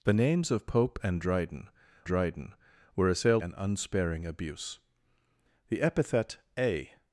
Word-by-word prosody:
The 105 - +5
names 155 +10 +4
of 115 -6 0
Pope 120 +1 +2
and 90 -5 -1
Dryden 85 -4 -2 0.4
Dryden 85 -5 -1 0.4
were 95 -1 +4
assailed 110 +5 +4
and 85 -4 -6
unsparing 95 -4 -1
abuse; 80 -2 -7 0.9
the - - -2
epithet - - +2 0.2
A. - - 0
90 Hz, 125 wpm, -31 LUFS, 85-110 Hz, 0.9 s, The